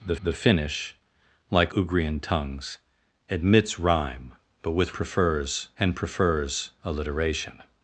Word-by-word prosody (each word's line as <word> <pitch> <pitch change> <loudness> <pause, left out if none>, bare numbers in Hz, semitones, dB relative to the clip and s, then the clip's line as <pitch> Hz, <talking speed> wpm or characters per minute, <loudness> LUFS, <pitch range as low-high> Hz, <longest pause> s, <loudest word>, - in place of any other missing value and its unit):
The - - -2
the - - -1
Finnish, 75 -1 +1 0.5
like - - +4
Ugrian 85 -6 0
tongues, 70 -4 -4 0.5
admits 105 +4 +4
rhyme, 70 -8 0 0.3
but 80 - -2
with 90 +2 0
prefers, 80 -6 -1
and 90 -3 +2
prefers 80 -6 -1
alliteration. 75 +1 -3
80 Hz, 105 wpm, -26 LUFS, 75-90 Hz, 0.5 s, like